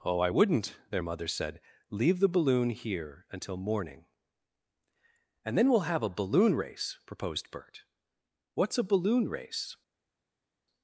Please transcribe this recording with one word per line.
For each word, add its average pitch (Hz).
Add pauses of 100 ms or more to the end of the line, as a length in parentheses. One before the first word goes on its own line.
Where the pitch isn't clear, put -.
"Oh, 90
I 90
wouldn't," 147 (100)
their 90
mother 85
said. 78 (280)
"Leave 131
the 190
balloon 135
here 87
until 92
morning." 92 (1400)
"And 113
then 247
we'll 233
have 156
a 107
balloon 127
race," -
proposed -
Bert. - (680)
"What's -
a 240
balloon 196
race?" - (1080)